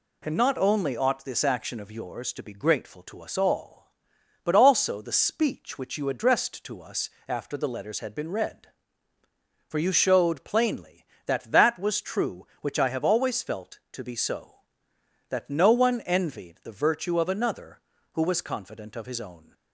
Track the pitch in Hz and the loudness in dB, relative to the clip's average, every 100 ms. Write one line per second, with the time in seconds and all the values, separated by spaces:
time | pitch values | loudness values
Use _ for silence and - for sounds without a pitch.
0 | _ _ 156 165 254 208 196 214 165 123 | _ _ -4 0 2 4 2 2 0 0
1 | 135 135 - 117 143 123 - 117 101 110 | 0 0 -4 0 0 0 -4 -8 -8 -8
2 | 90 98 127 - 107 101 147 143 - 92 | -8 -8 -8 -8 -12 -2 2 2 0 -18
3 | - 95 82 - 190 101 - - _ _ | -16 -16 -8 0 2 0 -4 -20 _ _
4 | _ _ _ _ - 185 262 254 - 104 | _ _ _ _ 2 8 8 6 -2 -4
5 | 104 - - - 302 - - - 127 - | -2 -2 -2 0 -2 -2 -12 -10 -8 -4
6 | 139 123 233 254 - - - 101 82 98 | -4 0 2 2 0 -10 -12 -12 -8 -8
7 | - _ - 120 - 143 139 117 101 104 | -8 _ -6 -6 -4 -4 -2 -4 -6 -8
8 | 110 107 160 202 180 - - _ _ _ | -6 -6 -4 -2 -4 -6 -20 _ _ _
9 | _ _ _ _ _ _ _ 151 175 - | _ _ _ _ _ _ _ -2 0 2
10 | 190 185 170 156 - 220 233 123 82 - | 6 6 6 0 -2 0 0 -2 -10 -20
11 | _ _ - 131 113 147 226 226 202 196 | _ _ -4 -4 4 6 6 4 -4 -4
12 | - 214 143 90 - _ 147 147 135 127 | -4 -2 -2 -4 -16 _ -6 0 0 2
13 | 151 226 262 240 - 101 90 - _ - | 2 2 2 -4 -4 -6 -6 -20 _ -12
14 | 120 120 - 101 - _ _ _ _ _ | -8 -6 -4 -4 -8 _ _ _ _ _
15 | _ _ _ 123 - 143 190 240 254 240 | _ _ _ -8 -4 4 4 6 2 0
16 | 175 180 170 113 87 85 120 101 151 156 | -2 0 0 -6 -14 -14 -16 -2 0 0
17 | - 170 165 196 233 156 82 - _ _ | -2 0 0 0 -2 -4 -12 -20 _ _
18 | _ - 160 175 - 123 95 107 107 120 | _ -2 0 0 -4 -8 -8 -14 -10 -10
19 | 110 117 101 85 80 _ _ | -8 -8 -8 -12 -20 _ _